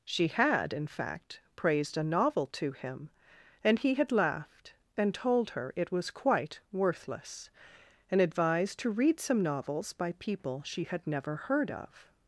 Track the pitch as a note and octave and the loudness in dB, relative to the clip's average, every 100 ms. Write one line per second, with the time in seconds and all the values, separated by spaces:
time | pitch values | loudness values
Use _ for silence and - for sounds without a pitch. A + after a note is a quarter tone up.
0 | - - E3 - C#4 F#3+ A#2+ D3 D3+ - | -6 0 0 4 4 2 0 -4 -6 -4
1 | B2 - _ - _ - F3 D3 D3 - | -6 -6 _ -20 _ -2 2 2 0 -2
2 | D#3 E3+ C4+ - C#3 - D3 C3 B2+ C3 | 0 2 2 2 -2 -2 -4 -4 -8 -8
3 | D#3 _ - - - _ A3 A3+ C#4 C4 | -14 _ -20 -20 -20 _ 2 4 2 2
4 | D4 A3+ D#3+ C#3+ D3 _ - _ _ - | 2 4 2 0 -10 _ -20 _ _ 0
5 | G#3 - B3+ B3 A3+ C#3 B2+ - E3+ F3+ | 0 0 2 2 0 -4 -6 -4 -2 -2
6 | E3+ - C4+ F#3 D3+ - _ F#3+ F#3+ E3 | -4 -2 2 2 0 -12 _ 0 0 0
7 | - B2+ - - - _ - - - _ | -8 -10 -10 -16 -16 _ -20 -20 -20 _
8 | _ F#3+ F3+ E3+ E3 E3 G3 - A#3+ G#3 | _ 2 4 2 2 2 0 -2 -4 2
9 | C#4+ D#4+ - A#3 E3+ C#3+ C3 D3+ G3 - | 2 2 0 2 2 0 -2 -4 -6 -4
10 | F3 F3 - G3 C3+ C3 - - E3 F3+ | -4 -4 -4 -4 -4 -6 -6 -6 -4 -4
11 | - D3 C#3+ D3+ - C#4 B3+ - - - | -2 -4 -4 -8 -2 0 0 -6 -12 -18
12 | - _ | -20 _